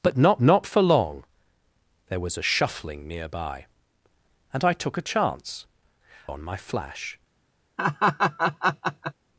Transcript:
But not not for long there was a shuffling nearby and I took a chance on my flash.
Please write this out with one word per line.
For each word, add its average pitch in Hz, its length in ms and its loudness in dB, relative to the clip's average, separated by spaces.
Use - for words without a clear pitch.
But 147 140 2
not 156 240 6
not 160 260 6
for - 160 2
long 101 440 2
there 92 100 -2
was 87 180 -4
a - 120 -4
shuffling 76 580 -4
nearby 80 580 -8
and 135 120 -2
I 175 80 4
took - 240 -4
a 175 60 -6
chance - 640 -4
on 71 160 -10
my 85 160 -8
flash. - 640 -8